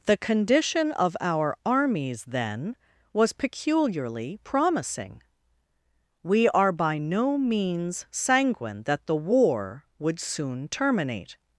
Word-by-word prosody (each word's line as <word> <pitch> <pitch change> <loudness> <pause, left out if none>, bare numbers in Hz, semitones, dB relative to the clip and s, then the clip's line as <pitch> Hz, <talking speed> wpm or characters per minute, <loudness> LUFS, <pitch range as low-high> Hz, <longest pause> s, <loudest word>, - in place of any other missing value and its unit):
The 210 0 +5
condition 275 - +2
of 180 - +1
our 155 -4 0
armies 205 - 0
then 125 - -5 0.4
was 220 +1 +3
peculiarly 210 - -2
promising. 310 +4 -1 1.0
We 210 +6 +4
are 195 0 +4
by 160 -3 0
no 220 - 0
means 185 -9 -1
sanguine 230 - +1
that 145 +2 -2
the 160 - 0
war 150 - +2
would 160 +2 -3
soon 135 -4 -5
terminate. 155 - -2
180 Hz, 110 wpm, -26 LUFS, -, 1.0 s, The